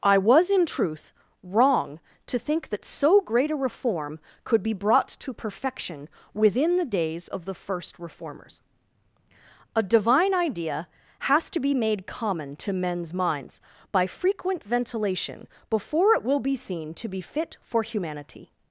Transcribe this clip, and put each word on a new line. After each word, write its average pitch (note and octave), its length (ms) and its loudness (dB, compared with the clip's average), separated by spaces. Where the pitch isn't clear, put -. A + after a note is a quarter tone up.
I G3 140 6
was, B3+ 320 6
in F#4+ 160 4
truth, F3 480 -4
wrong F#3 560 2
to B3 140 -2
think D#4 300 -2
that - 160 -6
so F4+ 360 4
great C4+ 300 0
a D#4 40 0
reform F3+ 640 -4
could A3 200 2
be A3 100 -2
brought G#3+ 340 2
to - 260 -10
perfection F#3+ 760 -8
within A3+ 440 2
the F4+ 80 0
days E3+ 420 -2
of E3+ 180 -8
the F#3+ 80 -6
first - 460 -8
reformers. E3 640 -12
A A3+ 80 2
divine A#3 500 4
idea E3+ 540 -2
has D4 260 2
to - 80 -2
be C#4 160 0
made A3 320 0
common D#3+ 500 -4
to - 160 -4
men's F3 400 -2
minds F3 480 -4
by F#3 160 2
frequent F#4 560 -2
ventilation G#3 800 -2
before F#4+ 460 2
it - 80 -2
will C4+ 160 2
be C4+ 160 0
seen E3 400 -6
to - 120 -6
be F#3 140 -4
fit - 400 -6
for A3+ 220 0
humanity. D#3 720 -6